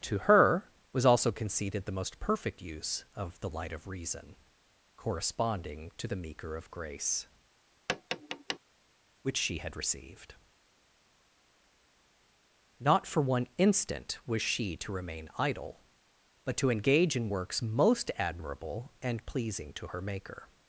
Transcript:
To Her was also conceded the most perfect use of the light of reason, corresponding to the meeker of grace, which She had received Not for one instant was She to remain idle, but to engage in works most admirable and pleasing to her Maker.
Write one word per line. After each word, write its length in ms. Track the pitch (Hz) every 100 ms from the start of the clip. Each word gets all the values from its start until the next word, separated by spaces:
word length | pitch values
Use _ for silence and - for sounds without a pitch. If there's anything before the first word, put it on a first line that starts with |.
To 180 | - 101
Her 500 | - 208 107 170 - _ _
was 120 | 131
also 260 | 127 123 120
conceded 540 | - 107 - 101 101
the 60 | 98
most 280 | 95 92 -
perfect 420 | - 214 113 -
use 440 | 90 78 - - -
of 240 | - 90 -
the 100 | 95
light 220 | 78 82
of 160 | 80 98
reason, 480 | 92 82 80 73 - _ _ _ _ _ -
corresponding 960 | - 85 - - 117 101 80 76 82 -
to 100 | -
the 80 |
meeker 400 | 95 82 73 80
of 160 | 80 -
grace, 560 | 87 78 71 - - - _ _ _ _ _ - - _ - 302 - - - _ _ _ _ _ _
which 160 | 135 -
She 200 | - 80
had 180 | 82 78
received 580 | - 69 67 92 - - _ _ _ _ _ _ _ _ _ _ _ _ _ _ _ _ _ _ _ _ _ _ _ _
Not 260 | 127 180 -
for 160 | 160
one 260 | 135 127 123 -
instant 600 | 180 - - 69 67 - -
was 160 | 110
She 360 | - - 104 80
to 140 | -
remain 360 | 95 90 80 80 -
idle, 440 | 143 113 71 - _ _ _ _ _ _ -
but 100 | 123
to 120 | 131
engage 480 | 110 120 147 175 127
in 140 | 113
works 340 | 98 90 -
most 480 | 113 110 214 247 - -
admirable 760 | 87 82 78 69 80 87 131 _
and 240 | 127 113
pleasing 480 | - 139 113 101 73
to 120 | - 92
her 160 | 90
Maker. 460 | 101 98 - - - _